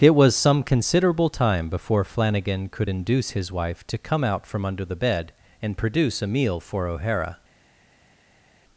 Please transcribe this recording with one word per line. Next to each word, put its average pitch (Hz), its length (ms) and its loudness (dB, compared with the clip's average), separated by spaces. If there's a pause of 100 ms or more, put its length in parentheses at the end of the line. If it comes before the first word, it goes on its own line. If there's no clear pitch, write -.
It 151 140 8
was 135 200 8
some 143 280 2
considerable 170 640 2
time 95 400 0
before 95 340 0
Flanagan 98 680 -2
could 104 200 -4
induce 98 440 -2
his 87 200 -4
wife 85 380 -4
to 117 100 -6
come 151 240 -2
out 101 240 -2
from 101 180 -4
under 95 200 -4
the 90 100 -6
bed 92 380 -4 (280)
and 104 160 -4
produce 113 460 -2
a 104 40 -4
meal 104 340 -2
for 95 260 -6
O'Hara. 85 520 -4 (1400)